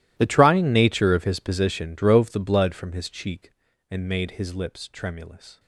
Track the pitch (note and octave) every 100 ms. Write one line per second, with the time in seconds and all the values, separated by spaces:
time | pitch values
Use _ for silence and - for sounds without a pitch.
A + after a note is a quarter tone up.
0 | _ _ A2+ - C#3+ F3+ E3 A2+ A#2 -
1 | G2 F2+ G2 F#2 - F#2 F#2+ - E2 E2
2 | G#2 A2+ A2+ G#2 F#2+ G2+ F#2+ - F2+ F2
3 | - - G2+ E2+ _ _ _ _ _ F#2
4 | F#2 F#2 F2+ - F#2 F#2 F2 - - -
5 | F#2 E2 E2 E2+ - -